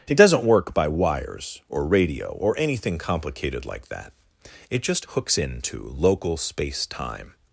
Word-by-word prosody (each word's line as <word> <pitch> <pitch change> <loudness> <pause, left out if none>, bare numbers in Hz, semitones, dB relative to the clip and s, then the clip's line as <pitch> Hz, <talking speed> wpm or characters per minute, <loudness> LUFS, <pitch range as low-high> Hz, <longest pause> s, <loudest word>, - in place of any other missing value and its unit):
It 145 - +1
doesn't 200 -8 +9
work 115 0 +4
by 75 - +2
wires 75 -3 -3
or 70 - -3
radio 85 -5 +2
or - - -1
anything 130 - -1
complicated 80 - -5
like - - -11
that. - - -12 0.6
It 125 0 -2
just 180 +4 0
hooks - - +1
into 65 0 -5
local 90 0 +2
space 70 -3 -3
time. 60 -2 -10
90 Hz, 150 wpm, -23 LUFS, -, 0.6 s, doesn't